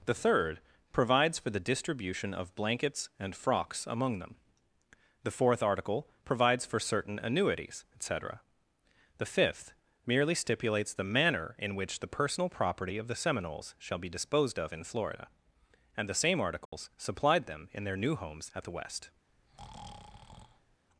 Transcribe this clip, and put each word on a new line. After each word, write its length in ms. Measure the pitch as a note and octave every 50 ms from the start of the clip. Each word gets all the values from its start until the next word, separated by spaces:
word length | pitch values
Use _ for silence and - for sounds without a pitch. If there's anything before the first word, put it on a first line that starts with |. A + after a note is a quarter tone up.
| -
The 80 | - A2+
third 460 | - - A3+ A3 B2+ E2+ D#2+ D#2+ - _ _ _ _ _ _
provides 460 | - - B2+ A2 B2+ C3+ D3+ E3 D#3+
for 140 | - - C3
the 80 | G#2 G2+
distribution 720 | F2+ A#2 C3 - - - D#3 B2 G2+ F#2 F#2 - - G2 F#2+
of 220 | F2+ F2+ F2+ _
blankets 540 | - G#2+ G#2+ A#2+ A#2+ - D3 - - - - _ -
and 160 | G2+ F#2+ F2+
frocks 500 | - - C3+ B2 F#2+ E2 - - - -
among 340 | - A#2+ A2+ C3 C3 A2+ F2+
them. 160 | E2+ - - - _ _ _ _ _ _ _ _ _ _ - _ _ _ _ _ -
The 80 | A2+
fourth 300 | - - C3 B2 A#2+ -
article 480 | A#2 G#2 G2 F#2 - - G2+ C3 - - _ _ _
provides 400 | - C3 A#2 B2 A#2+ B2 B2+ -
for 140 | - - A2
certain 400 | - - A2+ G2+ - - G#2 G#2+
annuities, 640 | - A2+ B2 F3 G3+ D3 E2+ - - - - - - _ _
et 60 | -
cetera. 400 | - - F2 D#2+ - - - - _ _ _ _ _ _ _ _ _ _ _ _ _ _ _ -
The 80 | A2
fifth 460 | - - G3 E3+ F#2+ - - - - - _ _ _ _ _ _
merely 260 | B2 A#2+ C3+ D3 D#3 E3+
stipulates 600 | - - - A2+ - - A2+ G#2+ G#2 G#2 - -
the 80 | - F#2+
manner 520 | G2 G#2+ C3 D#3+ E3+ C#3 F2 D#2+ - - -
in 160 | G#2 G2+ G2
which 240 | G2 F#2+ - - -
the 80 | -
personal 420 | - - - C#3+ C#3 - - F3+ F3+
property 480 | - - G#2 F2+ F2 - F#2+ F#2 G2
of 100 | G#2+ A2
the 80 | A#2+ A#2
Seminoles 600 | - - E3+ D3 A2 F2+ E2 D2+ - - - -
shall 220 | _ - - G2 F2
be 100 | F2 F2+
disposed 480 | E2+ F2 - _ C#3 D3+ D3 A#2+ -
of 160 | F#2 D#2+ D#2 E2
in 100 | D#2+ E2
Florida, 440 | - - A#2+ G2+ E2+ - - - - _ _ _ _ _ _ _ _ _ _ _ _ _
and 140 | - G#2 G2
the 60 | F2+
same 260 | - - E3 F#3+ D#3
articles 480 | G#2 F2 D#2 - - _ - - - - _
supplied 480 | - - - G2+ - - C#3+ D#3+ - B2
them 240 | - D#2 D2+ D#2 -
in 120 | - G2+ G2+
their 140 | G2+ F#2+
new 180 | F#2+ G#2+ C#3+ D#3+
homes 340 | - F2 D#2 D2+ D#2+ - - -
at 80 | F#2 -
the 80 | -
West. 400 | F2 D#2+ - - - - - - _ _ _ _ _ _ _ _ _ - - G1+ - - G1+ G1+ G1+ G1+ - G1+ G1+ - - G1+ G1+ - - - - _ _ _ _ _ _ _ _